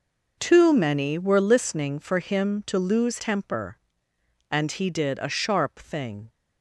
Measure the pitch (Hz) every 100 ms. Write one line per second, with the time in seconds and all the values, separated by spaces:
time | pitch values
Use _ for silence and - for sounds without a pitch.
0 | _ _ _ _ - 349 339 285 151 147
1 | 139 160 190 196 196 247 - 160 143 143
2 | - 185 - 196 202 208 - 196 180 220
3 | 240 - - 202 - 113 92 - _ _
4 | _ _ _ _ _ 147 151 - 190 165
5 | 143 131 139 - - 196 139 - - 160
6 | 123 101 110 _ _ _